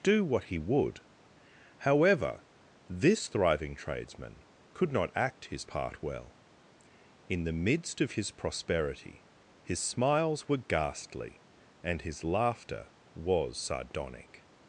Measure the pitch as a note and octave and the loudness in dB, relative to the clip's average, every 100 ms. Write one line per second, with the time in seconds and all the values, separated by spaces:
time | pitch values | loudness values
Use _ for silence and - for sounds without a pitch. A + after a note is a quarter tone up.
0 | F#3+ G#3+ F3 A2+ - E2+ D#2+ C3+ B1 - | 6 4 4 0 0 -4 2 2 2 -2
1 | - - - - - - - - C#3 C#3+ | -20 -20 -20 -20 -20 -20 -20 -4 2 6
2 | F3 F3+ C#2+ G#1+ - - - - - F2+ | 6 4 2 -4 -16 -20 -20 -20 -10 2
3 | C#3 A3 - G#2+ F2 D2+ D2+ C#2+ - C2 | 4 4 0 4 4 4 0 -8 -6 -6
4 | A#1+ - A#1 - - - - - F3+ B2 | -8 -12 -14 -14 -20 -20 -20 -2 0 2
5 | E2 - B2+ - - C#2+ - - B1+ B1 | 0 0 -2 -4 -10 -10 -6 -4 -4 -4
6 | D2+ B1+ A#1+ - - - - - - - | -6 -6 -12 -20 -20 -20 -20 -20 -20 -20
7 | - - - F2+ E2 E2 F#2 E3 - - | -20 -20 -4 -2 0 0 2 0 -2 -4
8 | C#3+ - G2+ - E2+ - - E2+ D2 C#2+ | -2 -2 -6 -4 -6 -4 -2 0 0 -4
9 | - - - - - - - - - - | -14 -20 -20 -20 -20 -20 -6 -4 -2 0
10 | C3 D3 D#3+ D3+ - C#3 - E2 D2 - | 2 4 2 -2 0 -2 2 2 2 -4
11 | - B1+ A1+ - - - - - E2+ E2+ | -12 -10 -10 -14 -20 -20 -20 -8 -4 -2
12 | E2+ D2+ E2 G2 A#2+ A#2 - A1 - - | -4 -6 -2 0 0 -2 -10 -12 -12 -20
13 | - - E2+ F2+ C2 A#1+ - C2+ C2 D#2 | -20 -8 0 2 0 -6 -6 -6 -6 -8
14 | C2+ B1 - - - - | -8 -10 -18 -20 -20 -20